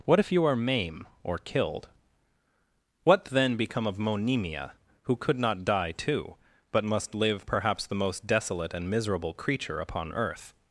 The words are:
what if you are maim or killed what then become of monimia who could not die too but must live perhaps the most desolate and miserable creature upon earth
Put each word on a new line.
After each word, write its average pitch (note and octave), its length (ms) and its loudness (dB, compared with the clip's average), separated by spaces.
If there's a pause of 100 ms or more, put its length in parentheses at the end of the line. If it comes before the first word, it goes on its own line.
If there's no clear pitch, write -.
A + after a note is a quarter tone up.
what E3 140 8
if - 120 0
you F3+ 140 4
are C#3+ 100 4
maim A2+ 500 -2 (180)
or F2 160 -2
killed - 500 -2 (1120)
what F#3+ 240 6
then C3 300 2
become A2+ 300 -2
of G2 120 -2
monimia G#2 760 -2 (300)
who B2 140 0
could C3 220 0
not G#2+ 260 0
die F#2+ 280 2
too - 440 -4 (340)
but G#2+ 140 2
must G#2+ 300 -2
live G#2+ 320 0
perhaps G2+ 420 0
the - 80 -4
most G2 320 -2
desolate F#2+ 460 0
and F2 180 -4
miserable G2 420 -2
creature - 460 -6
upon E2 340 -6
earth G#2 400 -4 (180)